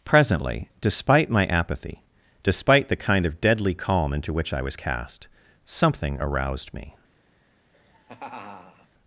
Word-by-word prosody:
Presently, 95 - +2
despite 155 +2 +4
my 105 -5 +3
apathy, 85 -2 -4 0.4
despite 135 0 +4
the - - 0
kind 100 -3 0
of 80 0 -6
deadly 110 -4 +2
calm 85 -6 -2
into 75 +2 -5
which 80 0 -4
I 70 - -3
was 70 +4 -5
cast, 85 - -8 0.4
something 70 -1 0
aroused 65 -2 -5
me. - - -16
85 Hz, 120 wpm, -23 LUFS, 70-100 Hz, 0.4 s, despite